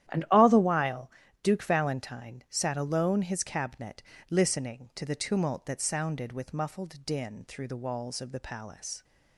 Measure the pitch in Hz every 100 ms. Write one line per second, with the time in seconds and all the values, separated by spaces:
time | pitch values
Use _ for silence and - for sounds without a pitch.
0 | - 160 - 202 226 226 180 165 139 127
1 | 127 - _ _ 196 208 - 165 151 131
2 | - 123 120 123 _ - 160 143 143 160
3 | 175 202 180 190 - 160 131 - 110 -
4 | - - _ 170 180 - 127 120 120 -
5 | 143 147 - 202 160 123 - 131 - 156
6 | 160 143 120 123 127 151 151 - 180 147
7 | 139 147 117 107 113 - 131 127 127 120
8 | 120 - 127 131 - 113 107 - - -
9 | _ _ _